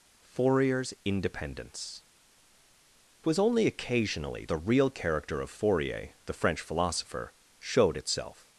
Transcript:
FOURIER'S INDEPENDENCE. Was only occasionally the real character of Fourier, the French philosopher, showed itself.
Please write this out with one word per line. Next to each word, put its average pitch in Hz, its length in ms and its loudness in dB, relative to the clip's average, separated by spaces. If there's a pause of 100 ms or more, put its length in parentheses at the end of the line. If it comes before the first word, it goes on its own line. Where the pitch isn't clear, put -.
(320)
FOURIER'S 131 600 2 (120)
INDEPENDENCE. 82 960 -4 (1200)
Was 160 120 2
only 226 280 4
occasionally 85 800 -2
the 85 100 0
real 127 320 4
character 78 500 -2
of 67 100 -6
Fourier, 71 640 0 (120)
the 78 80 -8
French 85 260 0
philosopher, 80 760 -4 (240)
showed 95 380 2
itself. - 500 -8 (140)